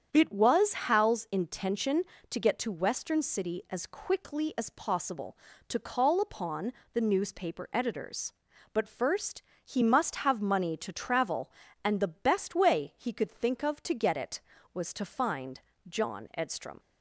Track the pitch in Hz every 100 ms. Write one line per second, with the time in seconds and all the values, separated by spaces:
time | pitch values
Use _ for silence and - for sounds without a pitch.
0 | _ 302 320 196 220 320 415 - - 220
1 | 214 233 - 196 170 - 190 208 269 302
2 | 359 - _ 240 208 - 233 165 185 247
3 | - 311 - - 175 175 - 180 - -
4 | - 370 - 294 311 - - - - 180
5 | - 165 101 - - - _ 226 - -
6 | 269 359 415 - 170 151 208 - _ 240
7 | 220 190 202 - 170 - 139 - 247 156
8 | - - - _ _ _ _ 214 214 -
9 | 254 392 - - _ _ - 262 226 262
10 | - - 277 233 202 196 175 160 - -
11 | - 247 220 135 - - - _ 208 208
12 | 190 - 254 381 - 330 381 175 143 _
13 | 240 - 214 - 233 254 294 294 - 233
14 | 202 147 - - _ - _ 180 170 -
15 | 202 - 240 143 131 131 _ _ 180 214
16 | 120 101 110 - 165 - - - _ _